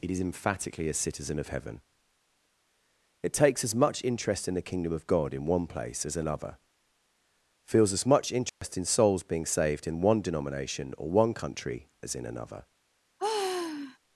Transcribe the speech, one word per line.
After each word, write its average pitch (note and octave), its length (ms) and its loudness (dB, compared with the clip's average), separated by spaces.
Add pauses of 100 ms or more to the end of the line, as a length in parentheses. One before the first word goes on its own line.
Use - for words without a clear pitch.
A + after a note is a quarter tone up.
It F2 100 -6
is F#2 80 0
emphatically F2+ 680 -2
a D2+ 40 -2
citizen D2 460 -2
of C#2+ 100 -6
heaven; A1+ 320 -8 (1400)
it - 120 -2
takes D3 300 4
as A2 120 -2
much C3 280 2
interest A2+ 440 0
in F2+ 60 0
the F2 80 0
kingdom E2+ 320 -2
of D#2 120 -6
God D2 280 2
in C#2 120 -6
one E2+ 220 2
place A#1+ 380 -8
as D2+ 100 -6
another; D#2 420 -4 (1080)
feels G#2+ 260 6
as F#2+ 140 -2
much C#3 260 4
interest - 460 -4
in F2+ 80 -2
souls G2+ 380 4
being E2 220 -4
saved D2+ 400 0
in E2 160 -2
one G#2+ 200 4
denomination C#2+ 760 -4
or D#2 120 -6
one A2 240 4
country - 560 -8 (120)
as - 140 -8
in B1 100 -6
another. A1+ 400 -10 (1500)